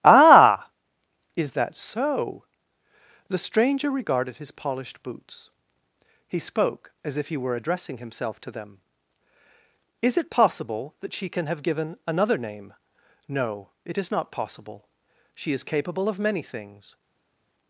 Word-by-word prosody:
"Ah! 290 +7 +11 0.7
Is 155 -5 -2
that 125 -4 -3
so?" 275 +6 -3 0.9
The 185 - -1
stranger 270 - +1
regarded 130 - -2
his 145 -1 -12
polished 135 -4 -8
boots. - - -13 0.8
He - - -4
spoke - - -2
as 150 -1 -6
if 145 -1 -3
he 155 - -5
were 125 -2 -3
addressing 155 +1 -4
himself 115 -2 -7
to - - -11
them. 105 -3 -13 1.2
"Is 245 +1 +2
it 345 - -1
possible 145 - +1
that 195 - -8
she 190 - -5
can 175 -1 -4
have 160 -1 -5
given 160 +1 -3
another 185 +6 +1
name? 105 -4 -11 0.5
No, 115 -8 -5
it 170 +2 -9
is 190 -2 -2
not - - -3
possible. - - -9 0.5
She 155 - -5
is 135 0 -3
capable 175 +6 -3
of 215 -3 -2
many 205 -5 -1
things. 100 -5 -14
150 Hz, 140 wpm, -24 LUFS, 125-195 Hz, 1.2 s, Ah